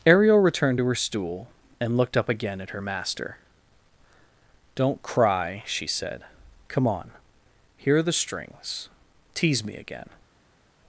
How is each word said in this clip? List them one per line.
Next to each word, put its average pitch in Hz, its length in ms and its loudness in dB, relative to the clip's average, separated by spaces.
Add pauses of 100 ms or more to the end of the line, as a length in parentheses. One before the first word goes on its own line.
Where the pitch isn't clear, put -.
Ariel 208 360 8
returned 147 400 2
to 123 80 0
her 123 100 0
stool, 92 540 -6 (320)
and 117 160 0
looked 123 200 2
up 113 120 0
again 104 320 -4
at 95 80 -12
her 101 140 -8
master. - 580 -8 (1400)
"Don't 135 260 0
cry," 98 640 2
she - 220 -6
said. - 360 -8 (440)
"Come 131 180 0
on. 98 260 -2 (680)
Here 143 180 2
are 160 60 2
the 170 80 0
strings. - 760 -8 (440)
Tease 131 300 0
me 104 140 -12
again. - 380 -16 (720)